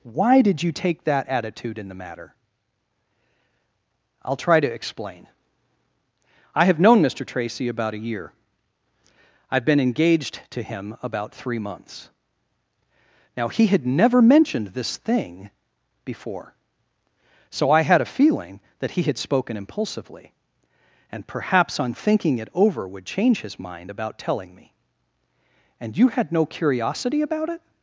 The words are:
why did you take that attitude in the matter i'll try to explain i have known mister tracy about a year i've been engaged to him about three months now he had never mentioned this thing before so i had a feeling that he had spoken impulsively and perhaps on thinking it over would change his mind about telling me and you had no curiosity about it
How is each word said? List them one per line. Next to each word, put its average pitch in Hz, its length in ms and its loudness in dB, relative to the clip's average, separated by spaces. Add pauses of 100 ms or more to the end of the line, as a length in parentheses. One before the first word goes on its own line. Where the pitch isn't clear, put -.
why 202 380 4
did 196 220 2
you 170 80 0
take 170 320 -4
that 143 240 0
attitude 113 500 -6
in 101 100 -10
the 95 80 -12
matter 85 380 -14 (1900)
i'll 135 140 -4
try 165 220 4
to 135 140 -2
explain 95 540 -12 (1300)
i 165 100 6
have 175 140 4
known 214 220 8
mister 131 220 0
tracy 120 440 -4
about 113 260 -2
a 107 100 -10
year 104 300 -8 (1160)
i've 131 140 0
been 147 140 4
engaged 151 640 0 (100)
to 120 120 -6
him 104 400 -10
about 110 320 -6
three 120 240 -6
months - 500 -12 (1300)
now 120 100 -2
he 220 200 2
had 175 180 2
never 208 360 4
mentioned 233 460 4
this 120 300 -8
thing 101 540 -6 (520)
before 110 520 -12 (960)
so 143 180 0
i 156 120 6
had 156 200 4
a - 140 -6
feeling 104 440 0 (200)
that 127 120 -4
he 180 120 -2
had 143 140 -2
spoken 127 380 -2
impulsively 101 760 -10 (800)
and 107 160 -12
perhaps 175 520 0
on 123 140 -2
thinking 160 460 2
it 110 140 -10
over 170 340 2
would 95 180 -12
change 233 360 0
his - 180 -12
mind 90 320 -12
about 110 280 -8
telling 92 380 -6
me - 160 -20 (1120)
and 113 160 -8
you 233 120 6
had 196 220 -2
no 160 140 2
curiosity 151 760 -2
about 311 280 -4
it 339 120 -8 (220)